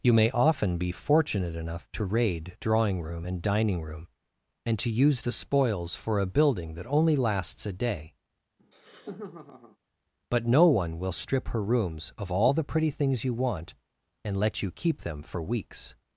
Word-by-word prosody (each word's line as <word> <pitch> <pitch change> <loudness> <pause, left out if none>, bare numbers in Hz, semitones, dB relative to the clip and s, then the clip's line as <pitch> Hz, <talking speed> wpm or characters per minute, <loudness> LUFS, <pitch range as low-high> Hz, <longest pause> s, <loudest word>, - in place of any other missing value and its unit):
You 120 - +6
may 115 0 +5
often 120 - +2
be 90 +1 -2
fortunate 100 - +1
enough 85 +1 -7
to 105 - -3
raid 90 -5 -1
drawing 110 -4 +1
room 85 +1 -7
and 90 -1 -5
dining 100 -4 +1
room 80 +2 -10 0.6
and 115 -2 0
to 120 - +2
use 130 +3 +3
the 120 - -1
spoils 110 -11 +2
for 110 -2 -2
a 100 - +1
building 95 - +1
that 85 +7 -9
only 155 +3 +3
lasts 105 -7 0
a 100 - -3
day, 90 -7 -4 2.1
but 120 -1 0
no 140 +9 +7
one 85 - +1
will 95 0 -3
strip 135 +8 +1
her 115 -3 -2
rooms 100 -8 -1
of 100 -4 -6
all 105 +9 +4
the 160 +2 0
pretty 160 +1 0
things 135 -4 -1
you 125 - 0
want 115 -9 -3 0.5
and 100 -2 -3
let 105 +2 0
you 95 - -3
keep 165 - -2
them 75 -3 -7
for 85 - -7
weeks. 110 +5 -5
105 Hz, 175 wpm, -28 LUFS, 90-125 Hz, 2.1 s, no